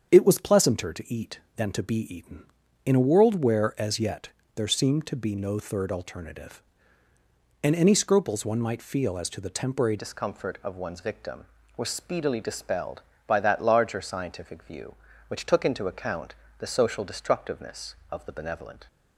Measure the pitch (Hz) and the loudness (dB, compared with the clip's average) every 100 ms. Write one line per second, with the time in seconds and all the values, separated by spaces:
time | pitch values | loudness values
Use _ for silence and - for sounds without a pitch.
0 | _ 180 208 - - 202 147 110 85 78 | _ 8 8 2 4 6 6 2 -4 -8
1 | - 117 107 - _ - 107 104 95 113 | -8 -8 -8 -14 _ -6 -4 -4 -2 -4
2 | - 85 - - - _ _ _ - 131 | -4 -12 -14 -20 -20 _ _ _ 2 4
3 | 127 180 226 202 127 110 107 - 107 107 | 6 6 6 4 2 4 2 0 -4 -2
4 | 107 80 - _ _ - 104 - 135 151 | -2 -4 -14 _ _ -6 -4 0 2 2
5 | - 139 107 101 98 104 - 104 95 90 | -2 -6 -4 -4 -4 -6 -4 -4 -2 -4
6 | - 90 80 78 - - _ _ _ _ | -8 -14 -12 -14 -16 -20 _ _ _ _
7 | _ _ _ _ _ _ 147 170 175 214 | _ _ _ _ _ _ 0 4 6 6
8 | - 196 - 107 104 113 113 120 - 139 | 4 2 2 -4 -2 -2 -2 -6 -4 -2
9 | 120 90 85 - 95 - 131 131 113 107 | -2 -2 -8 -8 -8 -6 -4 0 0 0
10 | 113 - 107 - 98 - - 92 87 87 | -6 -6 -6 -4 -10 -6 -10 -8 -10 -6
11 | 110 101 - 65 - _ _ - 117 - | -8 -8 -12 -12 -18 _ _ -8 -8 -8
12 | - 175 147 117 104 - - 90 71 65 | -6 -4 -2 -2 -6 -10 -4 -4 -4 -12
13 | _ _ - 107 104 98 110 113 113 101 | _ _ 0 2 4 2 4 4 4 -4
14 | - 92 87 - - 80 - 73 58 - | -6 -6 -8 -10 -16 -18 -14 -14 -14 -18
15 | - - _ 107 - 170 156 127 95 - | -20 -20 _ -10 0 2 2 -2 -6 -6
16 | 120 85 69 - _ _ 104 - 113 - | -6 -6 -8 -18 _ _ -6 0 0 0
17 | 92 - - 127 - - - - - - | -8 -8 -2 -2 -2 -10 -12 -14 -16 -18
18 | - - - - 78 82 - - - _ | -12 -12 -10 -10 -10 -10 -12 -18 -20 _
19 | _ | _